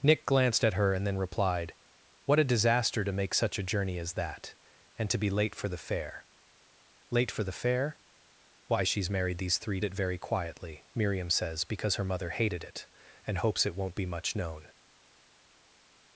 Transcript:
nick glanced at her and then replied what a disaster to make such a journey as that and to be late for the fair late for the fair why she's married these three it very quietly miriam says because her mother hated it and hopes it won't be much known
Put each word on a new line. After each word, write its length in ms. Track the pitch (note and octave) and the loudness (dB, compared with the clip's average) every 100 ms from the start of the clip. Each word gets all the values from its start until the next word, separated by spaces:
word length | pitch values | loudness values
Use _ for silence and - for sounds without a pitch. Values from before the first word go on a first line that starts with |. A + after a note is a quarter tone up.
nick 220 | C#3+ D#3 | 6 4
glanced 400 | - C3+ B2+ - | 4 4 4 4
at 80 | A2+ | 2
her 200 | F#2+ G2+ | 4 2
and 120 | F#2+ | 2
then 140 | G2+ G2 | 0 0
replied 560 | F#2 - F#2+ F2 E2+ - - _ _ _ | -2 0 0 0 -4 -10 -20 _ _ _
what 140 | - D3 | 2 4
a 40 | |
disaster 600 | C#3 A#2 A2+ A#2+ A#2+ - | 4 4 4 4 2 0
to 80 | G2 | 0
make 240 | F#2+ G2 | 0 0
such 240 | - A2 - | 0 0 -2
a 100 | F#2+ | -2
journey 300 | G#2 F#2+ F2+ | 0 0 -2
as 140 | E2+ | -4
that 420 | - E2 D2+ - - - - - - | -4 -4 -6 -14 -18 -20 -20 -20 -6
and 120 | A2 | -2
to 80 | G#2 | 0
be 100 | G#2 | 0
late 240 | G2 G#2+ | 2 0
for 160 | - G2+ | -2 -6
the 80 | F2+ | -6
fair 480 | - F#2 D2+ - - _ _ _ _ _ _ _ _ | -4 -4 -4 -10 -18 _ _ _ _ _ _ _ _
late 180 | A#2+ B2 | 0 0
for 140 | - | -2
the 80 | F#2+ | -4
fair 480 | - B2 B2 D3 - _ _ _ _ - _ | -2 0 0 -2 -6 _ _ _ _ -20 _
why 180 | - A2 | -2 0
she's 280 | F#2+ G#2 F2+ | 2 0 0
married 260 | F#2+ F#2 F2+ | 0 0 -2
these 220 | F2+ - | -2 -2
three 220 | - F#2+ | -2 -2
it 100 | G2+ | -2
very 240 | F#2 F#2 F2+ | 0 -2 -2
quietly 680 | - G2+ E2+ D#2+ E2+ D#2 - | -2 -2 -2 -8 -12 -14 -8
miriam 360 | A#2+ G#2 G2 F2 | 0 2 0 0
says 340 | - F2 D#2+ | 0 -2 -4
because 300 | - G#2 G#2+ | -6 -4 -2
her 100 | - | -2
mother 240 | F#2+ F#2 F2 | -2 -2 -4
hated 340 | - A2 F2 | 0 0 0
it 240 | - - - - - - - | -8 -14 -16 -20 -20 -12 -4
and 120 | F#2 | 0
hopes 260 | A2+ - | 0 0
it 120 | G#2 F2 | -2 -2
won't 180 | F#2+ | -4
be 120 | F2+ F#2 | -2 -2
much 300 | F2 - G#2 | -2 -4 -4
known 360 | E2+ D#2 - - _ _ _ _ _ _ _ _ _ _ _ _ _ | -4 -6 -14 -20 _ _ _ _ _ _ _ _ _ _ _ _ _